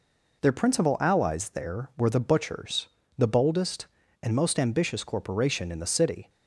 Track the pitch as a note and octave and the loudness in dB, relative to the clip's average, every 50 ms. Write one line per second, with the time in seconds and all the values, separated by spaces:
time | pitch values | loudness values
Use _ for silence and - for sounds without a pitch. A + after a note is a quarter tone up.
0 | _ _ _ _ _ _ _ _ - C#3+ C3 - - B3+ B3+ - F3+ D3 C3 - | _ _ _ _ _ _ _ _ 2 2 2 4 2 2 2 4 2 2 2 2
1 | C3+ E3+ G3 F3+ G#2+ D#2+ D#2 D#2 - - _ - - E2 F2+ A2 C3 - _ - | 2 2 4 4 2 0 -2 -2 -6 -6 _ -8 -6 -6 -6 -8 -8 -10 _ 0
2 | A#2+ A2+ A2 C3 A#2 - D#3+ D3+ - - - - - - - - - _ _ _ | 2 2 2 2 2 4 2 2 2 -4 -10 -10 -10 -8 -8 -8 -8 _ _ _
3 | _ _ _ - B2 A2 A2+ A#2+ C3+ D#3 D#3+ F3+ F#3 F3+ - - - _ _ _ | _ _ _ 0 0 4 4 4 4 4 2 0 -2 -4 -6 -10 -14 _ _ _
4 | _ _ _ _ - A2+ A2 B2+ E3 E3 - - C3 A#2 A2+ D3+ E3+ - - G#2+ | _ _ _ _ -2 0 0 2 2 0 0 0 0 0 0 0 -2 -2 -4 -8
5 | - - - G2+ - - F#2 G#2 B2 C#3+ - - F#2 F2 E2+ D#2+ E2 - - - | -6 -6 -6 -6 -4 -4 -2 0 0 0 -2 -4 -6 -6 -6 -6 -4 -4 0 0
6 | E3 C#3+ F2 - - _ _ _ _ | 0 0 0 -8 -14 _ _ _ _